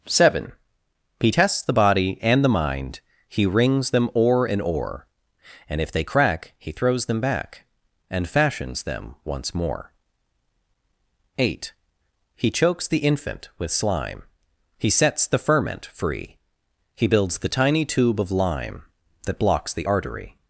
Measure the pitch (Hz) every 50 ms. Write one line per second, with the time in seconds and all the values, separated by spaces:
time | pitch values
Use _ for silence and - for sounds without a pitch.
0 | _ - - - 175 147 - 78 - - - _ _ _ _ _ _ _ _ _
1 | _ _ _ _ 117 113 107 165 185 202 - - - - 131 117 104 101 98 98
2 | 92 95 95 - - 113 123 139 139 135 110 87 78 71 67 69 67 64 62 -
3 | _ _ _ _ _ _ - - 101 95 90 110 120 131 135 135 127 - - 120
4 | 120 - - 117 113 120 123 123 127 110 101 101 80 87 82 73 58 50 50 -
5 | - _ _ _ _ _ _ _ _ - - - - - 78 78 78 - - 80
6 | 80 - - 139 143 113 82 78 - - _ _ - 80 78 - 127 127 127 123
7 | - - 113 113 113 135 - 80 - - - - _ _ _ _ _ _ _ _
8 | _ _ 95 92 90 82 - 147 151 143 - - 69 64 65 - - - 65 52
9 | 50 57 62 _ _ 76 71 67 64 - - 85 85 78 57 - - - _ _
10 | _ _ _ _ _ _ _ _ _ _ _ _ _ _ _ _ _ _ _ _
11 | _ _ _ _ _ _ _ - 131 104 78 - - - _ _ _ _ _ _
12 | _ _ _ _ _ _ _ _ - 113 - - 165 170 180 175 - - 165 151
13 | 143 147 147 143 - - - - - - _ _ 87 80 - - - 107 95 78
14 | 62 50 50 50 - _ _ _ _ _ _ _ _ _ _ _ - 110 - -
15 | 156 147 - - - - - 127 - - 156 147 98 - 95 - - - _ -
16 | 98 80 67 50 50 - - _ _ _ _ _ _ _ _ _ _ _ _ -
17 | 120 101 113 107 98 92 - - - 92 - 135 131 139 151 160 156 - - 131
18 | 123 120 110 104 101 90 98 95 95 90 78 67 60 55 50 - - _ _ _
19 | _ _ _ _ - 101 87 - 110 101 85 73 - - - 85 76 87 101 95
20 | - 65 57 52 50 - - _ _